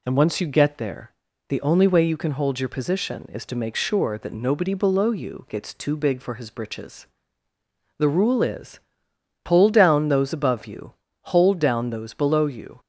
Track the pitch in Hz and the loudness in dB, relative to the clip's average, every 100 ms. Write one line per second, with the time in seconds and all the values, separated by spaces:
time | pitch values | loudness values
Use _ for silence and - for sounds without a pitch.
0 | - 131 165 - 165 143 147 - 110 - | 0 2 2 0 0 2 2 0 -8 -8
1 | - _ _ _ _ 143 143 175 190 175 | -16 _ _ _ _ -4 0 4 4 4
2 | 165 156 160 139 143 127 131 - 123 185 | 2 -2 -4 -2 -2 -2 -6 -4 -4 -4
3 | - 113 - 104 - 120 113 - - 208 | -4 -10 -10 -12 -8 -6 -4 -4 -2 0
4 | 131 107 - 113 123 147 180 196 196 190 | -2 -4 -8 -4 -2 -2 -2 0 0 2
5 | 220 208 98 - - 104 - - - 151 | 0 -2 -8 -12 -8 -10 -10 -10 -6 -2
6 | 143 127 - 113 117 - 110 - 90 - | -2 -2 -6 -10 -10 -10 -10 -10 -14 -18
7 | - _ _ _ _ _ _ _ _ _ | -20 _ _ _ _ _ _ _ _ _
8 | 151 160 220 254 135 - - - _ _ | 0 2 2 2 0 -4 -14 -20 _ _
9 | _ _ _ _ - 175 208 214 180 151 | _ _ _ _ 2 6 6 6 6 6
10 | 151 139 139 151 135 117 - - - _ | 2 0 0 0 0 -2 -6 -14 -16 _
11 | _ _ - 175 185 185 147 117 120 110 | _ _ 0 4 4 4 0 0 -2 -6
12 | 110 - 143 151 151 120 - - | -8 -2 0 2 0 -4 -14 -18